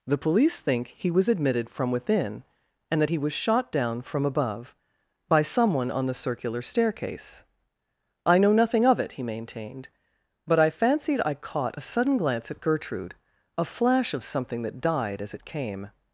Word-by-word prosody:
The 145 Hz, +2 st, +2 dB
police 215 Hz, -, +3 dB
think 125 Hz, -4 st, -1 dB
he 180 Hz, +8 st, -4 dB
was 190 Hz, +5 st, +3 dB
admitted 130 Hz, -, +1 dB
from 130 Hz, -2 st, -3 dB
within, 125 Hz, +13 st, -1 dB, 0.5 s
and 160 Hz, -1 st, +1 dB
that 150 Hz, +1 st, +2 dB
he 165 Hz, -, 0 dB
was 150 Hz, 0 st, -2 dB
shot 230 Hz, -, +1 dB
down 120 Hz, -5 st, -1 dB
from 140 Hz, +2 st, -3 dB
above, 125 Hz, -6 st, -2 dB, 0.5 s
by 155 Hz, -1 st, +5 dB
someone 155 Hz, -, +1 dB
on 130 Hz, 0 st, -2 dB
the 130 Hz, -, -1 dB
circular 120 Hz, -2 st, -4 dB
staircase." 225 Hz, -, -3 dB, 0.8 s
"I 175 Hz, +1 st, +7 dB
know 205 Hz, +2 st, +6 dB
nothing 230 Hz, +1 st, +4 dB
of 255 Hz, -1 st, +6 dB
it," -, -, -5 dB
he 130 Hz, -, -8 dB
maintained; 115 Hz, +2 st, -8 dB, 0.6 s
but 165 Hz, -1 st, +4 dB
I 155 Hz, 0 st, +7 dB
fancied 265 Hz, -, +1 dB
I 150 Hz, -, 0 dB
caught 145 Hz, +1 st, -5 dB
a 145 Hz, -4 st, -10 dB
sudden 260 Hz, +3 st, +2 dB
glance 125 Hz, -, -1 dB
at 150 Hz, -, -9 dB
Gertrude, 155 Hz, -1 st, -3 dB, 0.4 s
a -, -, 0 dB
flash 250 Hz, -4 st, +1 dB
of 135 Hz, -, -5 dB
something 125 Hz, -4 st, -4 dB
that 115 Hz, +3 st, -7 dB
died 125 Hz, -12 st, -1 dB
as 105 Hz, -, -9 dB
it -, -, -13 dB
came. 105 Hz, -, -7 dB
150 Hz, 180 wpm, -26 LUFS, -, 0.8 s, I